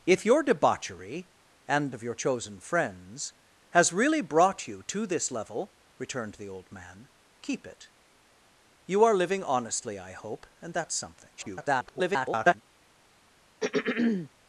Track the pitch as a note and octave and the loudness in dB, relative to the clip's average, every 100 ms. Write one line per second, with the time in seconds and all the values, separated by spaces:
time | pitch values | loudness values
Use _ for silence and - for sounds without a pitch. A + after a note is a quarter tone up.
0 | - F3+ G#3 C#4+ C#4+ F3 C3 G2+ - F2+ | 4 4 6 4 4 4 4 2 -4 -12
1 | F#2 D#3 F3+ _ _ _ - C#3+ C#3+ A#2+ | -10 -12 -12 _ _ _ 0 0 0 -4
2 | A#2+ A2 D3 B2 G#2 G2 - E3+ C3+ F#2 | -8 -2 -2 -2 -4 -14 -2 0 0 -6
3 | F2+ C3+ - _ _ _ _ F3 E3+ E3+ | -16 -12 -12 _ _ _ _ 4 4 4
4 | C#4 D#4+ F3 D3+ F#3 F#3+ - F#2+ - G3 | 2 2 2 6 6 4 -10 -12 -8 -6
5 | A3 D#3 - A#2+ G2+ A2 G3 _ _ _ | -2 -2 -2 -6 -6 -8 -8 _ _ _
6 | C3 C3 G#2+ - G2+ F#2+ F#2 F#2+ F2+ F#2 | -8 -6 -8 -10 -12 -12 -14 -18 -18 -20
7 | C3+ _ _ _ - C4+ - - - _ | -20 _ _ _ -8 -8 -10 -20 -20 _
8 | _ _ _ _ _ _ _ _ - G3 | _ _ _ _ _ _ _ _ -2 6
9 | A3+ G3 F3 G3 F3+ B2+ A2 - A#2+ G2 | 6 6 2 0 0 0 0 -6 -6 -10
10 | F#2 F#2 G#2+ C3 - _ E3+ E3+ D#3 - | -12 -14 -12 -12 -14 _ -8 -6 -4 -8
11 | F2+ D#2+ - - - F#2 - C3 - - | -8 -16 -20 -16 -12 -8 -2 -2 -2 -2
12 | F3+ F#3 C3 A2+ C3+ G3 _ _ _ _ | 0 0 0 2 2 2 _ _ _ _
13 | _ _ _ _ _ _ - G#3+ A3 A3+ | _ _ _ _ _ _ -2 -2 -2 0
14 | A#3 G3 D3 _ | 0 0 -6 _